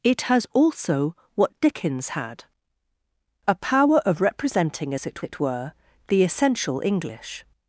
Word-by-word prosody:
It 245 +1 +3
has 250 -3 +2
also 175 - +2 0.2
what 205 -2 +3
Dickens 165 - 0
had, - - -8 1.0
a 200 - +5
power 275 - +4
of 190 - 0
representing, 175 - -1
as 135 - -5
it - - -8
it - - -9
were, 130 +1 -3 0.3
the 195 -1 +4
essential 185 - +1
English. 165 - -4
190 Hz, 135 wpm, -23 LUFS, -, 1.0 s, a